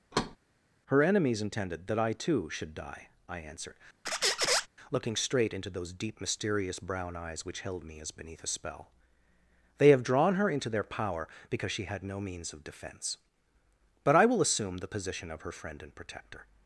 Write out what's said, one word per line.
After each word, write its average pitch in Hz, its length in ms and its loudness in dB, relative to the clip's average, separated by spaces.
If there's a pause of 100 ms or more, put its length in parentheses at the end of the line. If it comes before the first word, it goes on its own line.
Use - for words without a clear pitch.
(880)
"Her 139 120 6
enemies 151 400 4
intended 95 460 -4
that 110 100 0
I, 113 160 2
too, 110 380 0
should 78 240 -8
die!" 76 340 -12 (180)
I 87 120 -8
answered, - 400 -14 (1120)
looking 120 260 -2
straight 117 380 2
into 95 160 -8
those 90 240 -8
deep - 260 -8
mysterious 98 600 -2
brown 90 360 -6
eyes 82 300 -8
which 90 160 -8
held 92 200 -6
me 80 180 -14
as 78 120 -10
beneath 80 320 -14
a - 40 -6
spell. - 440 -10 (840)
"They 143 100 10
have 131 160 10
drawn 143 300 4
her 196 160 2
into 139 180 -2
their 107 160 0
power 87 460 -4 (180)
because 110 240 -2
she 101 140 -4
had 95 180 -6
no 98 160 -6
means 90 320 -8
of 76 120 -16
defense. - 520 -10 (880)
But 143 120 8
I 196 100 10
will 240 160 4
assume 95 360 2
the 95 160 -8
position 90 380 -6
of 82 100 -10
her 85 100 -8
friend 76 300 -12
and 71 140 -16
protector." - 500 -16 (200)